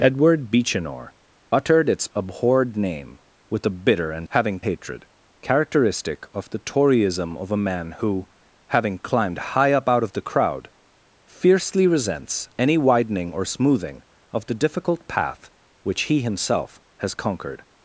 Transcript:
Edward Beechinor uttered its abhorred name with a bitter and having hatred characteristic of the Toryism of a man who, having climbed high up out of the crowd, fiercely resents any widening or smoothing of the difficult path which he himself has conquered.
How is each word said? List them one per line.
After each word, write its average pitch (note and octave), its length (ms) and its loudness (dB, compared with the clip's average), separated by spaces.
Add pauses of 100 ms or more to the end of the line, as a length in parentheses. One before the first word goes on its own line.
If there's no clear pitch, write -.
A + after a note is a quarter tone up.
Edward C3+ 480 4
Beechinor E2 640 -2 (400)
uttered D#3 360 4
its G#2 280 -2
abhorred A#2+ 600 0
name D2+ 440 -4 (320)
with A2 160 -2
a F#2+ 100 -2
bitter F2+ 320 2
and D#2+ 200 -8
having G#2+ 320 0
hatred C#2+ 480 -6 (340)
characteristic C3 920 0
of G2+ 180 -10
the A2 100 -8
Toryism G2 760 2
of F#2 140 -8
a G#2 80 0
man F2+ 400 -4
who, G2 300 -2 (400)
having A2 320 -2
climbed G2 400 -2
high C#3 320 0
up C3+ 160 0
out A#2+ 160 2
of G2+ 80 -6
the - 100 -4
crowd, D#2 480 -2 (540)
fiercely F#3 640 2
resents G2+ 600 -2 (120)
any D3 180 4
widening A2 560 2
or F#2+ 100 -4
smoothing F#2 600 0 (280)
of A2 140 -4
the A#2+ 80 -4
difficult D#3+ 540 -2
path - 420 -6 (320)
which G2 200 -2
he D3+ 180 0
himself G#2+ 600 -4 (180)
has - 180 -6
conquered. E2 480 -6 (200)